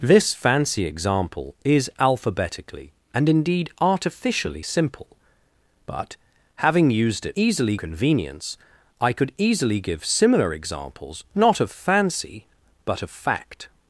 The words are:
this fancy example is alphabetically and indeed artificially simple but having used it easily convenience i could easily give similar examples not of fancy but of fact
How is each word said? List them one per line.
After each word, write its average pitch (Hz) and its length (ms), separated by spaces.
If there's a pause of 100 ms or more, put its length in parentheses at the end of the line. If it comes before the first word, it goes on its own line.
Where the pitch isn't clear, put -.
this 175 300
fancy 127 520
example 82 680 (100)
is 139 360
alphabetically 95 920 (220)
and 151 160
indeed 160 400 (100)
artificially 175 840
simple - 460 (760)
but - 300 (400)
having 156 340
used 113 360
it - 120
easily 170 420
convenience 82 800 (420)
i 123 140
could 131 240
easily 170 420
give 87 280
similar 180 480
examples 76 800
not 214 260
of 117 100
fancy 185 760 (400)
but 98 160
of 90 80
fact - 580 (220)